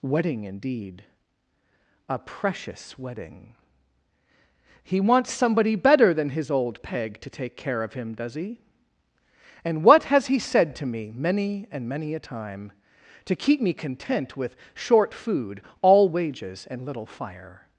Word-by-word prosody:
'Wedding 145 -5 -2
indeed! 100 -1 -9 1.1
A - - -2
precious - - -7
wedding! 125 -3 -13 1.3
He 185 +1 -1
wants 245 +6 +4
somebody 225 -3 +2
better 260 0 +7
than 155 -3 -2
his 155 +1 -5
old 125 -6 -2
Peg 110 -3 -7
to - - -12
take 125 -3 -9
care 125 -5 -4
of 110 0 -9
him, 115 -3 -8
does 120 +1 -8
he? 190 +10 -8 1.1
And 165 -1 -3
what 310 +10 +10
has 280 -2 +4
he 265 +1 +1
said 155 - +2
to 140 - -6
me, 110 -3 -7
many 200 - -2
and 135 -6 -8
many 150 +4 -5
a - - -6
time, 105 -6 -11 0.5
to 185 - -1
keep 290 - +2
me 185 -8 0
content 130 -1 -5
with 125 -2 -6 0.2
short 220 -4 +3
food, 115 - -5 0.2
all 195 +1 +8
wages, 145 - -6
and 125 0 -10
little 115 -7 -8
fire? - - -14
145 Hz, 150 wpm, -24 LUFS, 120-195 Hz, 1.3 s, what